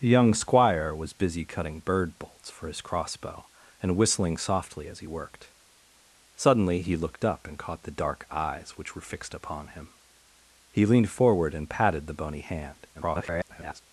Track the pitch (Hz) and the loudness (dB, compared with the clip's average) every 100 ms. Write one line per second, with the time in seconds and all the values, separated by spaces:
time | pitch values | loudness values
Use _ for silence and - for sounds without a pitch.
0 | 123 123 120 107 - 123 120 85 78 78 | 6 6 6 4 4 6 6 4 -2 -6
1 | 80 - 92 82 78 - 82 78 - 92 | -10 -2 -2 -2 -6 -6 -6 -6 -2 0
2 | 87 - - - - - 80 - - 87 | 0 -6 -18 -16 -20 -12 -12 -12 -6 -4
3 | 78 - - - - _ - _ 95 90 | -4 -8 -12 -14 -20 _ -20 _ 0 4
4 | 110 - 90 80 - 95 - - 76 - | 2 2 0 -2 0 -2 -2 -12 -14 -14
5 | 78 80 76 - - _ _ _ _ _ | -10 -10 -10 -16 -20 _ _ _ _ _
6 | _ _ _ - 143 120 92 87 85 82 | _ _ _ 2 4 4 4 0 0 -2
7 | 82 - 113 80 - 73 - 82 - 71 | -2 -2 -4 -4 -10 -14 -12 -12 -12 -6
8 | 73 71 - 78 78 69 - - - 87 | -6 -6 -8 -6 -4 -6 -14 -14 -14 -14
9 | - - - 85 - 78 78 82 73 _ | -12 -14 -12 -14 -10 -12 -12 -16 -20 _
10 | _ _ _ _ _ _ _ - 104 120 | _ _ _ _ _ _ _ 2 6 6
11 | 104 - 123 95 80 78 76 - 107 78 | 4 4 4 4 0 -4 -8 2 2 2
12 | 76 76 76 73 - 82 71 - - 78 | -8 -8 -8 -8 -8 -8 -8 -16 -20 -6
13 | 85 78 - 85 - - 78 - _ | -4 -4 -4 -6 -8 -12 -16 -16 _